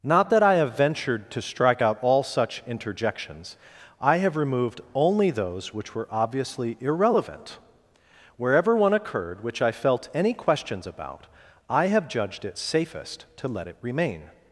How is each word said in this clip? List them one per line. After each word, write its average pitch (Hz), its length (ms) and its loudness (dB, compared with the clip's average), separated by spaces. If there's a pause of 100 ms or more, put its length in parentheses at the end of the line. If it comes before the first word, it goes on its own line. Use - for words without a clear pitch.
Not 175 280 4
that 220 100 6
I 196 140 6
have 143 200 2
ventured 135 560 0
to 123 100 -6
strike 123 420 2
out 110 200 2
all 131 220 4
such - 420 -2
interjections; 113 920 -6 (420)
I 147 180 4
have 180 200 0
removed 127 420 0 (160)
only 185 340 4
those 95 440 -4
which 107 200 -8
were 113 160 -6
obviously 117 680 -2
irrelevant; 165 800 0 (760)
wherever 165 400 4
one 202 160 4
occurred 101 500 -4
which 117 180 -4
I 117 120 4
felt - 400 0
any 202 200 0
questions 131 520 -2
about, 73 400 -12 (420)
I 151 200 2
have 202 200 2
judged 104 380 -4
it 92 120 -10
safest - 680 -6 (120)
to - 100 -8
let 92 200 -6
it 82 140 -16
remain. 120 480 -4 (220)